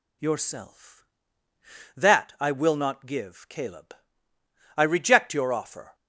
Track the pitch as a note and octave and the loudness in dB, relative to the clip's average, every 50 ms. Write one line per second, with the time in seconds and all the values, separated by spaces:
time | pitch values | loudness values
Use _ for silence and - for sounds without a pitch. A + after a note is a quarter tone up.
0 | _ _ _ _ D3 D3+ D#3 D3 - - - B2 F#2+ - - - - - - - | _ _ _ _ -2 -2 -2 -2 -4 -8 -10 -12 -14 -16 -20 -20 -20 -20 -20 -20
1 | _ _ _ _ _ _ _ _ _ _ _ _ _ - - - - - _ C3 | _ _ _ _ _ _ _ _ _ _ _ _ _ -20 -20 -20 -20 -20 _ 2
2 | C3+ G3 G#3 C3 - - - _ C#3+ D3 C#3+ C3 D3+ D#3+ D3+ D3 C#3+ C3+ C3 - | 4 6 6 4 2 -6 -8 _ -2 -2 0 2 2 2 2 2 -2 -4 -4 -6
3 | - B2 C#3+ C3 G#2 F#2 F2 - - _ - D#3+ C3+ G#2+ F2 D#2 D2+ _ - _ | -10 -8 -8 -8 -8 -8 -14 -20 -20 _ -10 -8 -8 -8 -10 -14 -20 _ -20 _
4 | _ _ _ _ _ _ _ _ _ _ _ _ _ - - - D3+ D#3 E3+ F3 | _ _ _ _ _ _ _ _ _ _ _ _ _ -10 0 0 2 2 2 -2
5 | C#3 - B3 A3+ - - - D3 C3 B2+ B2 A2 F#2+ - - - - - - _ | 4 6 6 6 4 0 -4 -4 -2 -2 -2 -4 -6 -10 -18 -18 -18 -20 -20 _
6 | _ | _